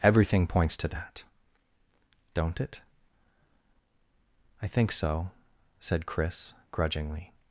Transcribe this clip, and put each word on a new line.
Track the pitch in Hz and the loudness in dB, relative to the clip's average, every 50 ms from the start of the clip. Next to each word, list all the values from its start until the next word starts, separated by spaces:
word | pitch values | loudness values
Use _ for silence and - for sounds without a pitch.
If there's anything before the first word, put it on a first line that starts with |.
| - | 6
Everything | 104 107 110 104 - - 95 87 | 6 6 6 6 6 4 2 2
points | - - 92 85 78 - | 4 4 2 4 4 2
to | - - | -2 -2
that. | 80 - 73 - - _ - - _ _ _ _ _ _ _ _ _ _ _ _ _ _ _ _ _ _ _ _ _ _ | -6 -6 -8 -12 -14 _ -20 -20 _ _ _ _ _ _ _ _ _ _ _ _ _ _ _ _ _ _ _ _ _ _
Don't | 85 80 82 82 - | -2 -2 -2 -2 -4
it?" | - - - - - _ _ _ _ _ _ _ _ _ _ _ _ _ _ _ _ _ _ _ _ _ _ _ _ _ _ _ _ _ _ _ _ _ _ _ | -8 -8 -8 -20 -20 _ _ _ _ _ _ _ _ _ _ _ _ _ _ _ _ _ _ _ _ _ _ _ _ _ _ _ _ _ _ _ _ _ _ _
"I | 107 | -10
think | - - 123 117 104 | -4 0 0 0 2
so," | - - - 78 78 80 87 92 - _ _ _ _ _ _ _ _ _ | 0 -2 0 -2 -2 -2 -4 -8 -12 _ _ _ _ _ _ _ _ _
said | - - 90 82 82 | -4 -2 -2 -2 -2
Chris | - - - 80 82 - - - - - - _ _ | -4 -2 -2 -2 -2 -2 -4 -6 -6 -10 -14 _ _
grudgingly. | - - 82 80 - 78 76 76 76 80 87 - _ _ _ _ | -4 -2 -2 -2 -2 -6 -6 -6 -8 -10 -12 -16 _ _ _ _